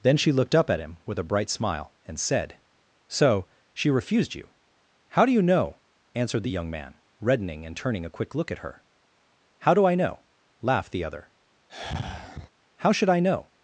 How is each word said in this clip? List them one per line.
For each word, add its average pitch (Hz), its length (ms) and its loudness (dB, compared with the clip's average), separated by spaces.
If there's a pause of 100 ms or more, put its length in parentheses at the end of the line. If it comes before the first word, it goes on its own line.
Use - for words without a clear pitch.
Then 139 160 6
she 156 140 2
looked 131 240 2
up 160 140 4
at 85 100 2
him, 80 260 -12
with 101 140 -4
a 92 40 -4
bright 101 260 0
smile, 82 440 -4 (120)
and 78 140 -10
said, 85 360 -2 (520)
"So 110 400 2 (240)
she - 200 -2
refused 139 420 0
you?" - 160 -14 (600)
"How 208 180 4
do 269 40 0
you 233 120 4
know?" 170 340 2 (380)
answered 123 260 -2
the 98 140 -4
young 85 160 -4
man, 73 240 -10 (240)
reddening 98 480 -2
and 82 100 -12
turning 101 300 -4
a 80 100 -12
quick - 180 -6
look 156 160 -4
at 85 140 -8
her. - 180 -14 (760)
"How 165 140 4
do 202 100 6
I 180 100 4
know?" 180 260 -2 (420)
laughed 120 300 -2
the 90 120 -4
other. 73 260 -12 (1500)
"How 208 160 2
should 196 160 2
I 180 100 4
know?" 175 320 0 (120)